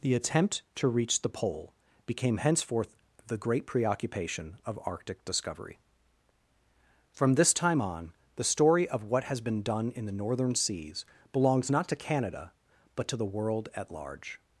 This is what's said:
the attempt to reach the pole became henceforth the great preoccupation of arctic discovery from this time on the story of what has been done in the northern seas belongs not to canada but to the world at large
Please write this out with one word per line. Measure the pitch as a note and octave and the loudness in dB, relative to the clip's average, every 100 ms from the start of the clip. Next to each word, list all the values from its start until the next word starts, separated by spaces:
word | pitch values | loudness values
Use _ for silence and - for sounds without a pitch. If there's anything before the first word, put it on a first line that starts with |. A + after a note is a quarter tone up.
the | C#3 | 2
attempt | B2 - D#3+ G3+ - _ | 2 4 2 2 -2 _
to | - C3+ | 0 2
reach | A#2+ A#2 - | 2 0 0
the | - | -2
pole | - G#2 D#2 - _ _ _ - | -2 -4 -4 -12 _ _ _ -8
became | A#2 B2 G#2 | -2 0 2
henceforth | D3+ E3 - A#2 G#2+ _ _ - - | 2 2 0 -2 -2 _ _ -20 -8
the | A2+ | -4
great | A#2 B2 - | 0 0 0
preoccupation | B2+ A2 G2+ - G#2+ E2+ - D#2+ F#2 | 0 2 0 -2 -4 -6 -8 -10 -10
of | - G2+ | -10 -6
arctic | - F2+ - F#2+ | -6 -8 -10 -10
discovery | - F2 F2+ D#2 - - _ _ _ _ _ _ _ _ _ _ _ _ _ | -4 -4 -4 -10 -12 -16 _ _ _ _ _ _ _ _ _ _ _ _ _
from | - C3+ | 2 4
this | C3 E3+ | 6 6
time | - E3+ D#3+ | 4 2 2
on | G2 E2 E2+ - _ | 0 -4 -10 -16 _
the | - | -4
story | A#2+ - D3+ E3+ F3 | -2 6 6 6 2
of | B2 | -2
what | G#2 B2 | 0 0
has | - C3 | 0 -4
been | A2+ G#2+ | -2 -2
done | G2+ A2 A2+ | -2 -2 -2
in | - | -4
the | G#2+ | -6
northern | G2 G#2 B2+ B2+ | -4 -2 0 0
seas | A#2+ - F#2 D#2 - - - _ | 0 -2 -4 -8 -12 -16 -20 _
belongs | C3+ C3 C3 B2 | 4 4 4 2
not | C#3+ F3+ | 0 0
to | |
canada | - - D3+ G#2+ D2 E2+ _ _ _ _ | -6 -2 0 0 -6 -14 _ _ _ _
but | - - | -6 -4
to | A#2 | -2
the | |
world | G#2 G#2 A2 A2 A2 | -2 -2 -2 -2 -4
at | - F#2+ | -8 -8
large | E2 C#2+ C#2+ - - _ _ | -10 -10 -12 -14 -16 _ _